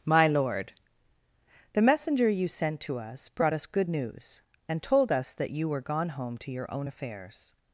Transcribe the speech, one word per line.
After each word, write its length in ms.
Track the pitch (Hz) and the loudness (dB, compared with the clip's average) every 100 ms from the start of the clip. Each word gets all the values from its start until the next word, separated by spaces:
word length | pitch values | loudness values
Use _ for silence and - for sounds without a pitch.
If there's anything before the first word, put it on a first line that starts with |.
MY 220 | - 160 160 | 6 6 6
LORD, 420 | 143 131 98 98 _ _ _ _ _ _ _ _ _ _ | 4 0 -2 -6 _ _ _ _ _ _ _ _ _ _
The 80 | - | 4
messenger 460 | 226 302 - 277 233 | 4 4 2 2 2
you 200 | 196 175 | 2 0
sent 320 | - 156 156 | 0 0 -2
to 160 | - 123 | -6 -6
us 320 | 110 127 - | -6 -8 -8
brought 240 | - 160 | 0 0
us 140 | 156 - | 0 -2
good 240 | 196 180 | -2 0
news, 560 | 160 117 - - - _ _ - | -2 -4 -8 -12 -12 _ _ -6
and 140 | - | -6
told 280 | - 269 262 | 4 4 4
us 220 | 135 131 | 2 0
that 160 | - 147 | -4 -4
you 180 | 147 160 | -2 -2
were 140 | 139 | -2
gone 280 | 127 151 170 | -2 -4 -2
home 280 | 135 123 120 | -4 -8 -8
to 120 | - | -8
your 200 | 127 - | -8 -6
own 160 | 139 | -6
affairs. 720 | 139 - 127 101 92 - - _ _ | -6 -6 -8 -8 -12 -12 -14 _ _